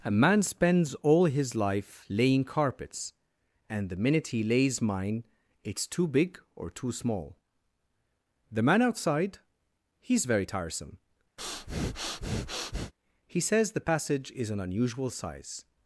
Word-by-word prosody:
A - - -3
man 135 - +6
spends 175 -5 +3
all 155 +5 +6
his 140 -5 +1
life 100 -1 -2
laying 130 +7 +4
carpets, 145 -1 -3 0.6
and 100 -3 -4
the 95 +1 -6
minute 145 +6 +3
he 115 -3 -2
lays 125 +3 +3
mine 105 +1 -2 0.4
it's - - -3
too 175 +1 -1
big 165 +5 +1 0.2
or - - -10
too 125 -4 -5
small." 110 - -4 1.1
"The 110 0 -1
man 190 - +7
outside? 195 -7 +1 0.6
He's 250 -2 +2
very 105 -6 +1
tiresome. 90 -4 -7 2.3
He 175 - -2
says 215 +4 +3
the 165 - -3
passage 150 -4 0
is 120 -4 -5
an 105 -2 -4
unusual 120 +7 -2
size." - - -9
130 Hz, 130 wpm, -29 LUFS, 110-165 Hz, 2.3 s, man